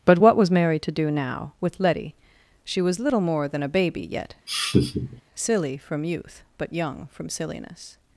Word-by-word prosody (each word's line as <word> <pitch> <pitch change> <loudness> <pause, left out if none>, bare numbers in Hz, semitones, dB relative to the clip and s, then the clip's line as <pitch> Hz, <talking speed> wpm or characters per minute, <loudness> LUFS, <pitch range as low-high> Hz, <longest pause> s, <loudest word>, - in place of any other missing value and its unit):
But 180 0 +8
what 220 +3 +9
was 210 -5 +5
Mary 170 -3 +4
to 170 - -5
do 155 -1 0
now 145 0 -4
with 175 +1 -3
Letty? 165 -4 +1 0.5
She 190 - -2
was 180 +3 +1
little 250 -3 +2
more 160 -5 0
than 145 0 -4
a 140 - -2
baby 175 +2 +1
yet, - - -8 1.0
silly 165 - 0
from 150 +2 -6
youth, 165 -1 -7
but - - -6
young 160 -2 -5
from - - -11
silliness. - - -9
165 Hz, 175 wpm, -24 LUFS, 150-185 Hz, 1.0 s, what